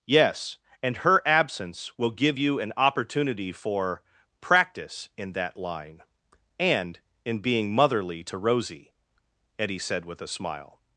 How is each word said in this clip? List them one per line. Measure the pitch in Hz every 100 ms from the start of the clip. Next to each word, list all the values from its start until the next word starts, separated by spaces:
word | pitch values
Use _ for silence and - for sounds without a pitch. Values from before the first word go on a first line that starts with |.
"Yes; | - 147 131 - - - _ _
and | 131 117
her | 170 185
absence | 147 156 151 - 90 85 - -
will | 117
give | 107 143 135
you | 143 135
an | 107 117
opportunity | 135 - 117 147 143 107 92
for | 90 110 101 92 87 _ _ _ _
practice | - 180 175 - 76 - - -
in | 98
that | 92 87 -
line, | 90 82 76 80 - _ _ _ _ -
and | 180 123 87 - _ _
in | 120 113
being | 120 117 104
motherly | 110 143 113 90 85
to | 85 95
Rosie," | 110 123 110 78 - _ _ _ _ _ _ -
Eddie | 104 95
said | - 92
with | 85 82
a | 80
smile. | - 87 73 71 _ _